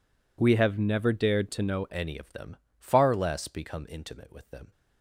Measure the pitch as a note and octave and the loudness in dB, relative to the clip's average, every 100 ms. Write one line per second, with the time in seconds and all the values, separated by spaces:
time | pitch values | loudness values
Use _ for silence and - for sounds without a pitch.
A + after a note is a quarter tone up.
0 | _ _ _ - A#2 A2+ A2 G2+ G#2 G#2+ | _ _ _ 2 4 6 4 2 0 2
1 | A#2 A2 G#2+ G#2 G2+ - G2+ F#2+ G2 F2 | 0 2 2 2 -2 -4 -2 -2 -4 -6
2 | E2 C2+ - - - - _ _ - B2+ | -6 -8 -12 -16 -16 -16 _ _ 2 4
3 | C#3 G#2+ F2+ D2+ - - D#2 E2 D2 D#2+ | 6 2 0 -2 -8 -10 -8 -10 -10 -12
4 | - - - - - - G2 _ _ _ | -12 -16 -18 -20 -18 -18 -18 _ _ _